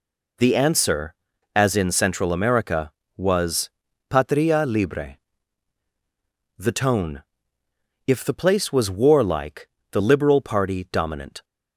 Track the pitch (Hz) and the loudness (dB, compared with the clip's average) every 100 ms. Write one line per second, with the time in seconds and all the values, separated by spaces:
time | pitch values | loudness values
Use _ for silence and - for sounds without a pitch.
0 | _ _ _ _ 123 107 147 165 - 76 | _ _ _ _ 2 4 2 0 0 -2
1 | 78 _ _ _ _ 104 104 101 92 - | -4 _ _ _ _ 2 2 2 0 0
2 | 98 90 90 87 110 120 - 80 78 _ | -2 -2 -4 -2 0 0 0 -6 -6 _
3 | _ - 95 90 87 78 - _ _ _ | _ -4 0 0 0 -4 -8 _ _ _
4 | _ 131 131 147 160 156 147 107 92 78 | _ 0 2 0 0 0 0 0 -2 -4
5 | 69 69 _ _ _ _ _ _ _ _ | -12 -16 _ _ _ _ _ _ _ _
6 | _ _ _ _ _ - 104 - 135 117 | _ _ _ _ _ -6 -4 -2 0 0
7 | 82 71 _ _ _ _ _ _ _ _ | -2 -8 _ _ _ _ _ _ _ _
8 | - 127 - - 180 202 - 135 101 95 | -2 -2 -2 -2 0 0 0 -2 -2 2
9 | 131 151 101 78 76 - - _ _ 107 | 4 4 4 -2 -6 -16 -20 _ _ -2
10 | 101 139 143 143 - 107 95 95 90 98 | 2 2 4 2 2 -2 -2 -4 -4 -4
11 | 80 76 69 - _ _ _ | -4 -8 -12 -18 _ _ _